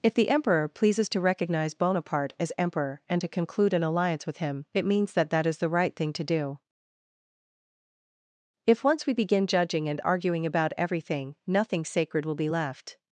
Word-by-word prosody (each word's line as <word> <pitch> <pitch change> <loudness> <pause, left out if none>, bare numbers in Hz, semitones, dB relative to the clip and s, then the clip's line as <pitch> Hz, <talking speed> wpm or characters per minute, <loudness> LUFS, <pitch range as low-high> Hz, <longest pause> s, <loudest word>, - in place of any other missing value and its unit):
If 225 0 +4
the 230 -3 +4
Emperor 205 - +3
pleases 210 +6 +2
to 195 - 0
recognize 175 -4 0
Bonaparte 155 -5 -1
as 170 - -2
Emperor 150 -5 -2
and 175 -1 0
to 175 - -3
conclude 185 +4 0
an 175 -2 +3
alliance 165 -2 0
with 155 - -7
him, 145 -4 -5
it 190 -2 +1
means 205 0 +1
that 165 -4 +2
that 160 0 +2
is 160 -2 +1
the 165 0 -1
right 175 +1 +1
thing 155 -2 -2
to 165 - -4
do. 145 -3 -2 2.1
If 230 0 +6
once 300 +2 +2
we 270 - +2
begin 205 -4 +2
judging 170 -4 +1
and 145 0 -3
arguing 175 -2 +1
about 160 -1 +1
everything, 160 -5 -3
nothing 190 -2 +1
sacred 160 -1 -1
will 155 - -2
be 155 0 -2
left! 155 -5 -4
170 Hz, 180 wpm, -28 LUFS, 155-185 Hz, 2.1 s, If